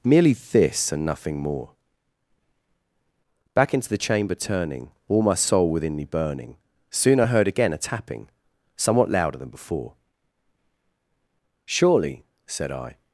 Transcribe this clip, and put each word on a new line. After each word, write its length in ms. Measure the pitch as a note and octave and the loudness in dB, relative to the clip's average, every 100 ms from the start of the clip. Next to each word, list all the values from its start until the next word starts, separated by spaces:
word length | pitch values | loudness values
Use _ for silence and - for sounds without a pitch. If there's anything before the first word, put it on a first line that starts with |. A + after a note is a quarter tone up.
Merely 300 | A#2+ D#3 E3 | 6 6 6
this 580 | A#2+ - A2+ D#2+ - - | 2 2 2 2 0 -4
and 140 | D2 | -2
nothing 340 | D#2 D2 D#2+ D2 | -4 -4 -6 -6
more. 340 | D2 C#2 A#1+ _ _ _ _ _ _ _ _ _ _ _ _ _ _ _ _ _ _ | -6 -6 -10 _ _ _ _ _ _ _ _ _ _ _ _ _ _ _ _ _ _
Back 200 | - C#3 | 0 0
into 160 | C3+ - | 0 -4
the 100 | G#2 | -6
chamber 340 | - G#2+ G2+ | -2 -2 -2
turning, 580 | F2+ - F#2+ E2 C2 B1 _ _ | -6 -4 -4 -4 -8 -14 _ _
all 140 | G#2+ | 2
my 140 | G#2+ | 2
soul 340 | F#2 - G2 E2+ | 0 2 2 2
within 260 | D#2+ D#2 | 0 -4
me 100 | D2+ | -6
burning, 520 | C#2+ D#2+ D#2+ C#2 A#1+ - _ _ _ | -6 -4 -4 -6 -12 -20 _ _ _
Soon 280 | - B2+ C3 | 0 2 4
I 60 | A#2 | 4
heard 200 | A#2 G2 | 2 2
again 260 | - A2 | 0 -2
a 60 | D#2 | -2
tapping, 520 | - A2+ - A#1 G#1+ _ _ _ _ - | -6 -8 -10 -14 -14 _ _ _ _ -4
somewhat 360 | - A#2 A2 | 0 2 2
louder 260 | F#2+ D#2+ C2 | 2 -2 -4
than 120 | B1+ | -14
before. 440 | - - D#2+ A#1 _ _ _ _ _ _ _ _ _ _ _ _ _ _ _ _ _ | -16 -8 -8 -8 _ _ _ _ _ _ _ _ _ _ _ _ _ _ _ _ _
"Surely," 640 | - - F3+ D3 D2 B1+ _ _ - | -8 2 4 4 0 -8 _ _ -14
said 240 | - C#2+ | -8 -8
I 280 | C2+ B1 - _ | -8 -12 -18 _